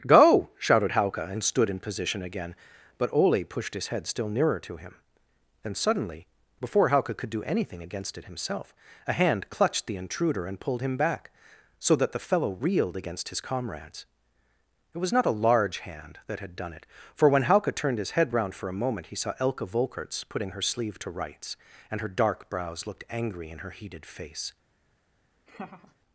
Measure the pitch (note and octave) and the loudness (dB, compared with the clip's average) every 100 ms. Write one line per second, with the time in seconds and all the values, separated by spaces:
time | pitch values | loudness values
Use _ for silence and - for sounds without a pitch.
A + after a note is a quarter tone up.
0 | B2 E3 E4 C#4+ - _ - A2+ G2+ A#2 | 10 10 10 8 2 _ 2 4 4 2
1 | G2+ - E2+ G2+ - - G#2+ F#2+ - G2 | 0 -2 -6 -4 -2 2 0 0 -6 -4
2 | F2+ G#2+ F2+ F#2+ F2 F2 - - - _ | -4 -4 -6 -8 -10 -12 -20 -20 -20 _
3 | B2 C#3+ F#3 A2+ E2 - - G2+ - A2+ | 0 4 4 2 0 -6 -6 -8 -6 -6
4 | E2+ - G#2+ G#2+ D#3 F#2+ - E2+ E2 - | -4 -4 -2 0 0 0 -6 -12 -14 -20
5 | _ _ _ _ _ _ A2 G2 G#3 A3 | _ _ _ _ _ _ -8 -2 0 0
6 | G2 D#2 - _ _ _ B2 G3+ D3+ C#3 | -2 -8 -16 _ _ _ 0 4 6 4
7 | - G#2+ A#2 G#2+ B2 G3+ - E2+ F2 G2 | 2 -6 -4 -4 -2 -4 -4 -8 -8 -6
8 | G2 - F#2 F2 - G3+ - _ - - | -6 -10 -12 -10 -6 -6 -8 _ -20 -10
9 | - A2+ F3 G#2+ - - G3+ - - G2 | -4 2 2 2 -4 2 2 2 -4 -8
10 | F#2 - E3+ G#2+ F2+ G2 - B2 C3 C3 | -6 -2 0 0 -4 -4 -4 -2 -2 0
11 | D#3+ C3+ - _ - - _ _ - D3 | 0 0 -10 _ -20 -20 _ _ 2 4
12 | C#3 - - F3 B2 F#2 C#3+ G3 G2 F#2+ | 4 0 0 0 2 0 0 2 2 -2
13 | F2+ F2 - - - C3 B2 D#2 D#2 - | -6 -8 -8 -8 -4 -4 -4 -8 -12 -18
14 | - _ _ _ _ _ _ _ _ E3+ | -20 _ _ _ _ _ _ _ _ -4
15 | F3+ B3 F3+ G#2+ A2+ A#2 G2 - F#2 D#2 | 2 2 2 4 6 6 4 -4 -10 -14
16 | D#2 D#2 - G#2 F#2+ F2 F2 D#2+ - - | -16 -18 -10 -8 -8 -8 -10 -10 -18 -20
17 | - - D3 C#3 A#2+ G3+ - - C#3+ A#2 | -20 4 6 6 6 4 4 -2 -2 0
18 | F#2+ - D3 A#2 G2 - G2 F#2+ B2+ G2+ | 0 0 2 2 -2 -4 -6 -2 -2 -2
19 | D#2 - G#2+ - C3 - G2 A2+ B2+ - | -6 -6 -6 0 -2 -2 -4 -2 -2 -4
20 | D#2 - - A#2+ G2 G2 - - A2 G2 | -8 -10 -6 -4 -4 -4 -4 -2 -4 -6
21 | G2 F2 D#2 D2 - - - - - G#2+ | -8 -6 -8 -8 -14 -14 -18 -20 -8 -6
22 | G#2+ F#2 A2 F#2 - F#2 F2 E2+ - F#2+ | -4 2 2 2 -6 -6 -4 -8 -10 -10
23 | - A#2 A#2 F2+ D#2+ D#2+ F#2+ - G#2 E2+ | -8 -4 -4 -6 -10 -10 -12 -12 -14 -14
24 | - - D#2+ - - _ _ _ _ _ | -16 -14 -12 -10 -12 _ _ _ _ _
25 | _ _ _ _ _ - F3+ F3+ - _ | _ _ _ _ _ -18 -18 -18 -20 _
26 | _ | _